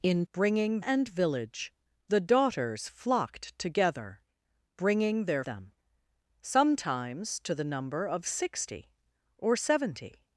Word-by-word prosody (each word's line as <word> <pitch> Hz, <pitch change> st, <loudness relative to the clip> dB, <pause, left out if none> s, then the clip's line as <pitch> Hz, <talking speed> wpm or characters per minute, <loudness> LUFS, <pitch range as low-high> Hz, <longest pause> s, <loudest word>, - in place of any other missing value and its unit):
In 180 Hz, -1 st, +3 dB
bringing 215 Hz, +3 st, +2 dB
and 265 Hz, +3 st, +1 dB
village, 155 Hz, -, -2 dB, 0.4 s
the 210 Hz, 0 st, +4 dB
Daughters 170 Hz, -, +2 dB
flocked 250 Hz, -1 st, -2 dB
together, 140 Hz, -, 0 dB, 0.6 s
bringing 215 Hz, +3 st, +2 dB
their 140 Hz, -7 st, 0 dB
them, 100 Hz, -7 st, -10 dB, 0.7 s
sometimes 195 Hz, -, +1 dB
to 170 Hz, -, -3 dB
the 155 Hz, -, -3 dB
number 145 Hz, +5 st, -4 dB
of 175 Hz, -1 st, -3 dB
sixty 360 Hz, -, -3 dB, 0.4 s
or 235 Hz, +2 st, +2 dB
seventy. 275 Hz, -, -1 dB
185 Hz, 110 wpm, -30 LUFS, 135-220 Hz, 0.7 s, the